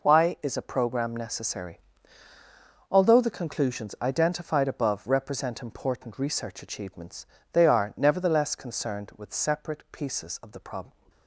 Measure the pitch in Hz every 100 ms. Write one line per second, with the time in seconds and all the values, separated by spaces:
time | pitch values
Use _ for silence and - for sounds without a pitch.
0 | 147 156 170 180 143 127 - 135 120 123
1 | 117 117 113 - 113 107 90 85 _ _
2 | _ - - - - - - _ _ 196
3 | 190 240 233 - 165 - 131 - 110 -
4 | 127 135 165 175 - 151 139 - 113 101
5 | 107 135 - 135 127 113 120 - 135 123
6 | 117 - 143 - 107 - - - 98 -
7 | 85 - - _ _ 170 165 120 104 -
8 | 143 160 175 156 147 - 123 - 117 104
9 | 101 - 104 - - 151 - 151 _ -
10 | 139 - - - 110 - - 98 123 _
11 | _ _